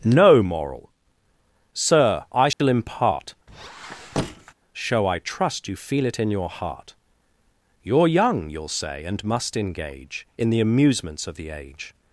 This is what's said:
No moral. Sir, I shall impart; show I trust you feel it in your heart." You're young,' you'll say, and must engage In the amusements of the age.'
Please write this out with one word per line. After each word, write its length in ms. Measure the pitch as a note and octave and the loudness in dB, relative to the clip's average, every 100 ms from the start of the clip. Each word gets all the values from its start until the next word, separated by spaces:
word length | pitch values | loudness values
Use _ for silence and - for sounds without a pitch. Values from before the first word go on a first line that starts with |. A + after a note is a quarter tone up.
No 380 | A2 C3 G3+ C#3 | 4 6 8 8
moral. 480 | F#2+ E2 D2 B1+ - _ _ _ _ _ _ _ _ | 6 -2 -6 -10 -18 _ _ _ _ _ _ _ _
Sir, 520 | - - D#3+ A#2+ E2 - | -6 2 6 6 2 -2
I 180 | B2 C#3+ | 2 2
shall 200 | - C#3 | 2 2
impart; 680 | B2 - - A2+ C#2 - - - - - - - - - - - - - _ _ | 2 -2 -2 0 0 -8 -20 -20 -20 -20 -20 -18 -18 -8 -6 -6 -12 -20 _ _
show 340 | - - A#2 G2 | -12 -2 0 2
I 120 | F2 | -2
trust 500 | - - F#3 - - | -6 -4 -4 -4 -10
you 80 | F#2 | -12
feel 300 | - C#3 B2+ | -4 -2 -2
it 140 | - | -2
in 100 | G#2+ | -2
your 180 | G2+ F2 | -2 -4
heart." 460 | - F2 C2+ - _ _ _ _ _ _ _ _ _ | -6 -8 -10 -16 _ _ _ _ _ _ _ _ _
You're 260 | - C3+ E3+ | 0 2 4
young,' 420 | E3 A#3+ D#3+ D#2 | 2 2 0 -6
you'll 180 | D#2 D2+ | -10 -8
say, 360 | - D#2 C#2+ | -8 -8 -8
and 200 | D#2+ G2 | -6 -6
must 320 | G#2 A#2+ - A#2 | -2 -4 -4 -4
engage 720 | G2 F2 D2+ C#2 C2+ - - - | -6 -6 -10 -12 -16 -16 -16 -4
In 120 | A#2 | 0
the 100 | A2+ | 2
amusements 680 | A2 A#2+ C#3+ B2+ E2 D2+ - | 2 4 4 2 -6 -10 -12
of 100 | D#2+ | -10
the 140 | D#2 | -12
age.' 440 | D2+ C#2 C#2 - _ _ | -12 -14 -16 -20 _ _